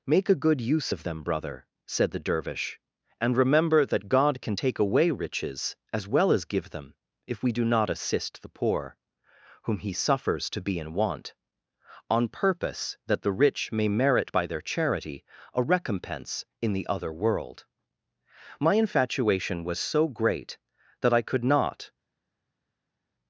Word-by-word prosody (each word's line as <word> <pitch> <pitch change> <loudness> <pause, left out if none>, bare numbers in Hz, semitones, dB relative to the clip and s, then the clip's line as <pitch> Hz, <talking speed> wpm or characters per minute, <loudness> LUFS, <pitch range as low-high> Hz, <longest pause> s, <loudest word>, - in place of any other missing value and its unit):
"Make 185 +8 +3
a 195 - +8
good 155 -4 +2
use 135 +4 0
of 80 - -4
them, 80 -3 -6
brother," 80 -3 -4 0.2
said - - 0
the - - -4
dervish, 80 - -3 0.4
"and 120 +1 +2
remember 155 +3 +5
that 105 - -2
God 130 +4 +3
can 105 -3 -3
take 130 +6 -1
away 105 - +4
riches 70 - -4 0.2
as 110 -3 -3
well - - +4
as - - +2
give - - -3
them, 70 0 -12 0.3
if - - -6
we 125 - +2
do 120 0 0
not 115 -2 +3
assist - - -3
the - - -15
poor, - - -2 0.6
whom 110 -3 -2
he 100 -2 -5
suffers - - 0
to - - -4
be 95 -1 -2
in 80 -1 -8
want, 105 +3 -2 0.8
on 115 +1 +3
purpose 190 - -2
that - - 0
the 100 - +1
rich 140 +7 +2
may 110 -1 +1
merit 125 +6 +2
by - - +1
their - - -5
charity 70 -3 -2 0.3
a 125 - +2
recompense 125 - -2 0.2
in 110 -3 0
the 95 -2 -3
other 95 -5 -3
world." 110 +7 -2 0.9
My 165 +7 +4
infatuation 115 - +1
was 85 0 -3
so 155 +1 +2
great 115 -5 -2 0.4
that 125 -1 +3
I 120 - +6
could 125 +2 -2
not 145 +3 +1
115 Hz, 160 wpm, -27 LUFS, 95-140 Hz, 0.9 s, a